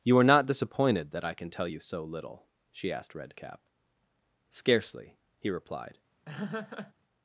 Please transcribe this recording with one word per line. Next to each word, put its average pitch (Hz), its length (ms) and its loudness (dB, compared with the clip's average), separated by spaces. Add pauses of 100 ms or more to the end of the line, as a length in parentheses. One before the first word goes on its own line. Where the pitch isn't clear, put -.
"You 123 140 8
are 123 60 8
not 139 240 8
disappointed 107 640 0
that 85 120 -6
I 82 120 -4
can 85 160 -10
tell 90 160 -4
you 82 120 -6
so 80 280 -8
little?" 80 400 -12 (260)
she - 180 -6
asked 67 240 -8
redcap. - 460 -14 (920)
"Scarcely," - 680 0 (220)
he - 100 -4
replied. 78 480 -8 (1300)